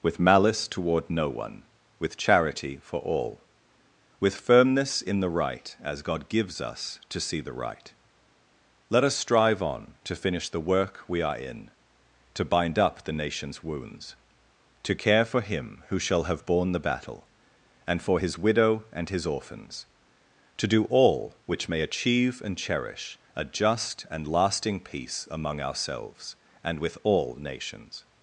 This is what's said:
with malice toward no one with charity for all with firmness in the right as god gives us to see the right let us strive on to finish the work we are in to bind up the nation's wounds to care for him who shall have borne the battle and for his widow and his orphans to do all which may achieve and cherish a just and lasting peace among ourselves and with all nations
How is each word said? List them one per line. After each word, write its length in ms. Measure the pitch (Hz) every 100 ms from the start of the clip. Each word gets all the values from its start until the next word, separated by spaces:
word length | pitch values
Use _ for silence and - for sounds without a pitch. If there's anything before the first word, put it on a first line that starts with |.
with 140 | 85 -
malice 500 | 90 95 104 107 -
toward 440 | - 87 82 -
no 180 | 82 73
one 320 | 57 53 50 - _ _ _
with 180 | 80 -
charity 640 | - 95 78 - 71 69
for 180 | - 73
all 440 | - 80 58 52 _ _ _ _ _ _ _ _
with 140 | 98
firmness 680 | - - 123 127 135 135 -
in 200 | - 98
the 100 | 92
right 460 | 82 69 62 - -
as 220 | - 71
god 260 | 80 80 -
gives 320 | 110 95 -
us 400 | 60 60 - - _
to 100 | -
see 200 | - 82
the 140 | 69
right 400 | 62 58 53 - _ _ _ _ _ _ _ _ _ _
let 140 | 117
us 100 | 139
strive 480 | - - 117 110 98
on 320 | 85 60 53 -
to 100 | -
finish 340 | 87 95 87 -
the 100 | 85
work 420 | 80 92 98 - -
we 140 | 87
are 160 | 78 62
in 320 | 65 57 52 _ _ _ _ _ _
to 100 | -
bind 360 | 92 87 85 82
up 260 | 90 -
the 80 | -
nation's 500 | 78 73 - 71 67
wounds 520 | 80 73 55 - - - _ _ _ _ _ _
to 140 | -
care 280 | 95 107 107
for 180 | 113 123
him 420 | 104 82 57 52 -
who 100 | 95
shall 240 | - 90
have 240 | 82 80 -
borne 240 | 87 90
the 80 | 90
battle 480 | 76 64 - 53 _ _ _ _ _ _
and 160 | - 87
for 180 | - 87
his 200 | 90 82
widow 480 | 104 110 110 110 -
and 160 | 80 82
his 180 | 95 80
orphans 580 | 69 - 53 53 - - _ _ _ _ _ _
to 120 | - 107
do 180 | 110
all 500 | 107 127 123 67 52 -
which 220 | - 85 -
may 140 | 80
achieve 600 | 78 - 123 120 123 123
and 120 | 107 90
cherish 640 | - 78 57 50 - - _
a 100 | -
just 600 | 73 - 107 117 - - -
and 160 | 80 73
lasting 540 | 82 98 - 110 95
peace 480 | - 73 62 - -
among 300 | 80 76 73
ourselves 720 | 67 69 - 64 53 - - - _ _
and 160 | 85 78
with 180 | 80 -
all 320 | 107 95 64 62
nations 680 | 71 65 - 53 55 - _ _